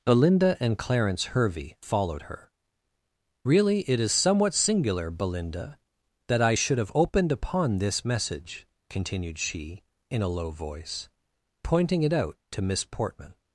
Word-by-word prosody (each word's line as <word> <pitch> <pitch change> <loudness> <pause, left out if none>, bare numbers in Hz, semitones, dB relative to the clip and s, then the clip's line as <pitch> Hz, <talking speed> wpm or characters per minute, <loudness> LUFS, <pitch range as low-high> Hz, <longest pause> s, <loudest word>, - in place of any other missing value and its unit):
Belinda 180 +10 +5
and 115 -4 0
Clarence 110 -8 0
Hervey 90 - -2
followed 95 -9 -2
her. - - -15 0.9
"Really, 200 +8 +4
it 130 -8 0
is 110 -2 +1
somewhat 200 -1 +4
singular, 105 - +2
Belinda, 85 -2 -6 0.5
that 120 -1 +2
I 115 -1 +5
should 135 +4 +2
have 105 -4 -3
opened 170 +1 +3
upon 145 - -1
this 100 0 -1
message," 120 -3 -4 0.2
continued 90 -3 -6
she, 85 +3 -6 0.3
in 120 -5 -2
a 95 - -1
low 85 -2 -4
voice, 80 0 -9 0.5
pointing 170 0 +1
it 150 - +2
out 165 - -1 0.2
to 105 - -6
Miss 95 0 -1
Portman. - - -8
115 Hz, 140 wpm, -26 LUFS, -, 0.9 s, Belinda